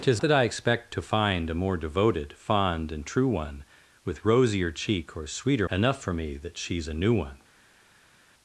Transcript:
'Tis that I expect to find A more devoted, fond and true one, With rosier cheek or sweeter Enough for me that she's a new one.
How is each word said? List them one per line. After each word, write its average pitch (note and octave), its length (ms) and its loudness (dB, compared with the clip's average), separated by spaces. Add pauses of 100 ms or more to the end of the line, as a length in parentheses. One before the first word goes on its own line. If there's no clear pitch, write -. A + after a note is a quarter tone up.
'Tis A#2 180 4
that D3+ 120 2
I C#3 120 6
expect A#2 500 0
to - 80 -4
find F#2+ 480 2
A D#2+ 60 -2
more F#2 220 0
devoted, D#2+ 560 0
fond F2 580 0
and D#2 140 -8
true C3 240 0
one, D2 340 -4 (400)
With F2 220 -6
rosier G#2 480 4
cheek F2 420 -4
or D#2 100 -8
sweeter A2 460 -2
Enough A2+ 320 0
for F#2+ 100 -4
me D#2+ 260 -4
that E2+ 200 -12
she's E2 300 -6
a D#2 60 -6
new G2 200 2
one. C#2+ 240 -4 (1040)